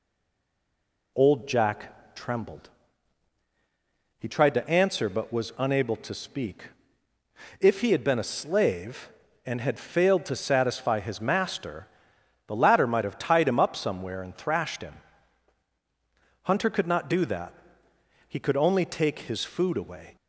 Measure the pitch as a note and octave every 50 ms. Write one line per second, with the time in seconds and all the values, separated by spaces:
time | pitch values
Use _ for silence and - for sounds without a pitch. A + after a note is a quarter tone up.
0 | _ _ _ _ _ _ _ _ _ _ _ _ _ _ _ _ _ _ _ _
1 | _ _ _ C3 C3+ C#3+ D3 B2 G#2 G2+ - A#2+ A2 G#2 G#2 - - - - -
2 | - - _ - - - B2 A#2 G#2 F#2+ D#2+ D2 - - _ _ _ _ _ _
3 | _ _ _ _ _ _ _ _ _ _ _ _ _ _ _ _ _ _ _ _
4 | _ _ _ _ - - - - D3+ C#3+ B2 B2 - - E3 F3 F#3+ F#3+ - -
5 | B2 G#2 F#2 A2 - - A#2 A#2 A2 - - - B2+ C3+ C#3 C3+ C3 A2+ A2 -
6 | - - - - - - - C#3+ B2+ G2 F2 - - - _ _ _ _ _ _
7 | _ _ _ _ _ _ _ - - - - _ - F#3+ G3 - A#3+ A#3+ F#3+ C#3+
8 | A2+ C#3+ C3 A#2 G2+ - - - - C#3+ F3 G#3+ G3+ B2+ F#2 F2 F2+ A2 C3 -
9 | - - - _ _ _ _ _ _ C3 A#2+ A#2+ A#2 C#3 A#2+ - - - - F3
10 | F3+ F#3+ G3 F3 D3 - C3+ - - - C#3 C3 C3 B2+ - - - B2 A2+ G#2+
11 | F#2+ A2+ G2 - A2 B2+ E3 F#3+ F#3 - - - - E2 D2+ D#2+ F#2 _ _ _
12 | _ _ _ _ _ _ _ _ _ - G#2+ A2 C#3 F#3+ A#3 G#3 C#3+ A#2+ A#2 A2+
13 | G#2 G2+ - - - - E3 E3 E3 C#3 B2 B2+ F3+ - - - - A#2 F#2+ F#2
14 | F#2 F#2 F#2 F#2+ F#2 F#2 F2+ - - D3+ D#3 E3+ D#3+ - - - G2 D#2 - -
15 | _ _ _ _ _ _ _ _ _ _ _ _ _ _ _ _ _ _ _ _
16 | _ _ _ _ _ _ _ _ _ - F#3+ G#3 - A3 - - F3+ E3+ F3 E3+
17 | - C#3 D#3 F#3 E3+ A#2 G2 E2+ F2 F2+ - - _ - _ _ _ _ _ _
18 | _ _ _ _ _ _ - C3+ - - C3+ C#3 D3 F3 F#3+ F#3+ E3+ - - -
19 | D#3+ D3+ C#3+ - - - A2+ G2+ - - - - F3+ F#3 E3 G#2 F2 F2 F2 E2
20 | E2 - - _ _